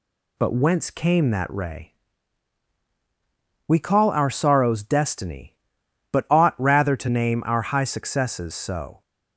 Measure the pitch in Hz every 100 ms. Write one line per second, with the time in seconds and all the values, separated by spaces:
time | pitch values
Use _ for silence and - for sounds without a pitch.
0 | _ _ _ _ 120 123 147 180 - -
1 | 170 175 139 104 90 101 87 80 80 _
2 | _ _ _ _ _ _ _ _ _ _
3 | _ _ _ _ _ _ - 160 - 202
4 | 214 151 139 - 151 139 123 110 104 143
5 | 147 - 92 69 - _ _ _ _ _
6 | _ 139 - 156 170 - 135 143 143 139
7 | 123 120 117 117 - 117 110 139 135 -
8 | - 143 127 - 85 - - 90 69 -
9 | _ _ _